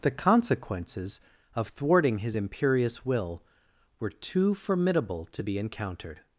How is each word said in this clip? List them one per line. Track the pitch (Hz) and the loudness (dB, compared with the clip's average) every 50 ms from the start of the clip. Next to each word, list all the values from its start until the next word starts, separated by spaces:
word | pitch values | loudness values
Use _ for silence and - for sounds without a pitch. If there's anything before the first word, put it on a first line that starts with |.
The | - 147 | 0 0
consequences | 127 - - 185 220 240 226 - 131 - - - 101 90 87 - - 98 92 98 - - _ _ _ _ _ _ _ | -2 2 4 6 6 6 6 4 -2 -2 -2 -8 -6 -6 -6 -8 -8 -8 -6 -6 -8 -10 _ _ _ _ _ _ _
of | 117 107 | -4 -4
thwarting | - _ - 143 143 180 180 156 131 110 104 | -4 _ -4 2 4 4 6 6 4 0 0
his | 101 117 107 | -4 -2 -2
imperious | 110 101 98 - - 147 139 131 127 120 117 - - - | -2 -4 -4 -4 0 2 2 4 4 2 0 -2 -4 -4
will | 127 127 117 95 85 85 82 _ _ _ _ _ _ _ _ _ _ _ _ | -2 -2 0 -2 -4 -6 -10 _ _ _ _ _ _ _ _ _ _ _ _
were | 117 101 | -6 -6
too | - _ - - - 180 190 202 202 | -6 _ -14 -2 0 2 2 2 0
formidable | 196 - - 190 180 180 185 180 165 117 90 90 82 82 - - | 0 -2 -2 0 2 2 2 2 2 0 0 -6 -8 -8 -10 -8
to | - | -6
be | 107 101 98 | -4 -2 -2
encountered. | 101 104 110 - - 107 95 90 - - 85 - - _ _ _ | -2 -4 -4 -6 -6 -6 -6 -6 -8 -12 -14 -14 -16 _ _ _